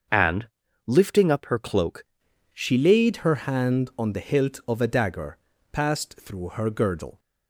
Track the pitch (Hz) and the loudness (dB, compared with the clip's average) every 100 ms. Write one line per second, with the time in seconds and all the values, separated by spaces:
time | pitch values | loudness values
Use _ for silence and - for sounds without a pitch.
0 | _ 107 85 90 - _ _ _ - 139 | _ 2 2 0 -8 _ _ _ 2 2
1 | 196 202 180 143 - 117 - 101 82 - | 4 2 4 0 -2 -6 0 0 0 -6
2 | - _ _ _ _ - - 123 156 220 | -20 _ _ _ _ -12 -2 2 4 4
3 | 233 - 165 143 - 131 127 127 127 - | 4 0 -2 -2 -2 -2 0 0 -2 -4
4 | 107 98 - 143 139 - - 117 120 127 | -4 -4 -2 0 0 -4 -6 -2 0 0
5 | 104 87 73 - _ _ _ - 147 151 | -2 -4 -10 -12 _ _ _ -4 -2 -2
6 | - - - 95 87 - 110 104 107 85 | -6 -14 -14 -10 -8 -4 -4 0 -2 -2
7 | 69 - _ _ | -10 -16 _ _